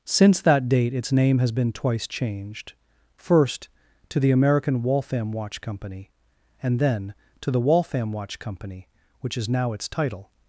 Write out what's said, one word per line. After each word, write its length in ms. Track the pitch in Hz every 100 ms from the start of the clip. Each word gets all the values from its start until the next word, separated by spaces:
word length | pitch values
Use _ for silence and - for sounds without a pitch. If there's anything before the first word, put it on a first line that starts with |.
Since 360 | - - 202 185
that 260 | 170 139 127
date 280 | 131 120
its 160 | 127 -
name 260 | 131 135 131
has 140 | 123
been 200 | 113 120
twice 360 | - 131 117 -
changed, 680 | - 120 101 101 107 - - _ _ _
first, 540 | _ - 170 135 - - _ _ _ _
to 100 | 147
the 120 | 135
American 500 | 131 139 143 147 127
Waltham 500 | 120 139 - 127 110
Watch 300 | 110 104 -
Company, 500 | - 101 101 95 95 _ _ _ _ _
and 180 | 127 123
then 340 | 143 110 98 - _ _
to 100 | -
the 80 | 127
Waltham 520 | 123 170 170 131 110
Watch 280 | 107 101 -
Company, 480 | 113 92 98 92 - _ _ _
which 160 | 123 127
is 140 | 110
now 240 | 127 123
its 140 | 107 -
title. 420 | - 143 95 98 _